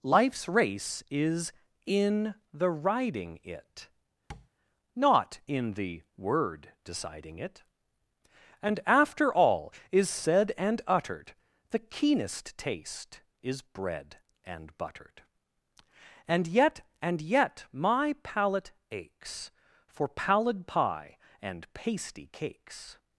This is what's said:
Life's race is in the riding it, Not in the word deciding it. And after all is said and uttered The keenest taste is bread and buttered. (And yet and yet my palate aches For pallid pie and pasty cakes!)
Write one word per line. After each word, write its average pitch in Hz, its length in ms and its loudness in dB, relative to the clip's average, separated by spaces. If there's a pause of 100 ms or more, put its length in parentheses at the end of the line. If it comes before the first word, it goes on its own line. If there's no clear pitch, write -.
Life's 202 440 4
race 143 640 -2
is 165 420 -2 (320)
in 202 480 0 (180)
the 175 200 0
riding 156 720 -2
it, - 460 -14 (1040)
Not 247 540 2
in 123 280 -2
the 90 280 -4 (140)
word 98 540 -2 (120)
deciding 80 560 -10
it. - 240 -12 (960)
And 208 240 -2
after 285 480 4
all 104 400 4 (200)
is 185 160 6
said 196 480 2
and 214 320 -2
uttered 95 460 -2 (360)
The 226 80 -2
keenest - 800 -2
taste - 600 -8 (220)
is 131 180 -4
bread 80 580 -8 (240)
and 80 340 -12
buttered. - 460 -12 (1040)
(And 170 220 2
yet 254 360 4 (160)
and 175 200 -2
yet 220 500 0
my 247 540 0
palate 196 480 -2 (180)
aches - 640 -12 (340)
For - 220 -4
pallid 202 580 0
pie 82 500 -2 (240)
and 90 320 -8
pasty 170 540 -8
cakes!) - 720 -12 (200)